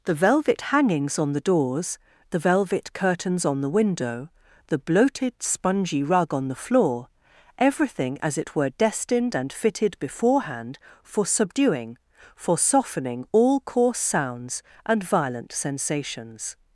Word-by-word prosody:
The 180 - 0
velvet 290 - +3
hangings 175 - +2
on 145 -2 0
the 145 - -2
doors, 155 -1 0 0.3
the 180 - -1
velvet 185 +3 +1
curtains 180 -1 -1
on 140 -2 0
the 140 - -2
window, 150 - -1 0.4
the 160 - -1
bloated, 245 - +1
spongy 185 -5 0
rug 175 +2 +2
on 135 -1 -2
the 130 - -5
floor, 130 - +1 0.5
everything 245 - +1
as 155 -3 -1
it 155 - -6
were 140 -4 +1
destined 240 - 0
and 130 +1 -3
fitted 215 -3 0
beforehand 145 - -1 0.2
for 210 -2 -2
subduing, 185 - +1 0.4
for 175 -2 0
softening 135 - +2
all 250 +6 +5
coarse 245 -2 +1
sounds 125 -2 -2 0.2
and 220 -2 +2
violent 145 - -1
sensations. 135 -6 -4
175 Hz, 135 wpm, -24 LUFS, 140-225 Hz, 0.5 s, all